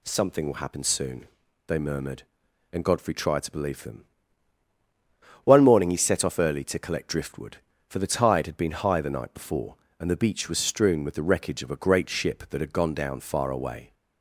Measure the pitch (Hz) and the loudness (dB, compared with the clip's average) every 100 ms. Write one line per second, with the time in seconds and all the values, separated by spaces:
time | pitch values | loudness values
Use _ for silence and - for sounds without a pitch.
0 | - - 98 - 76 71 71 71 69 - | -6 -4 -2 -2 -6 -6 -8 -6 -4 -4
1 | 65 64 - _ _ _ - 80 73 71 | -4 -8 -16 _ _ _ -4 -4 -2 -4
2 | 69 65 _ _ _ _ _ 87 85 87 | -6 -10 _ _ _ _ _ -4 0 0
3 | - 78 - 73 - 78 71 67 - 53 | -2 -4 -2 -2 -4 -6 -6 -8 -12 -16
4 | _ _ _ _ _ _ _ _ _ _ | _ _ _ _ _ _ _ _ _ _
5 | _ _ - - - 139 135 110 87 87 | _ _ -20 -4 8 10 10 8 6 0
6 | - 95 90 - 82 73 69 - - 80 | 0 0 0 0 0 0 -6 -8 -6 -8
7 | - 80 - - - - _ _ _ 98 | -4 -6 -6 -12 -16 -16 _ _ _ -6
8 | 95 - 120 90 78 78 82 78 101 87 | -4 2 4 4 0 -4 -4 -2 0 0
9 | 71 67 60 - - 76 52 - _ _ | 0 -6 -8 -14 -6 -6 -6 -14 _ _
10 | 85 87 113 - - 82 - - 104 80 | -4 0 0 -2 -6 -4 -4 2 2 2
11 | 71 - 78 92 - 69 64 69 92 92 | -2 -4 0 0 0 -10 -8 -4 4 4
12 | 85 - 87 - - 71 73 92 85 76 | 2 -4 -4 -4 -8 -6 -4 -2 -2 -2
13 | 69 65 - 76 67 65 64 60 - _ | -4 -6 -4 -4 -2 -4 -6 -10 -16 _
14 | _ _ | _ _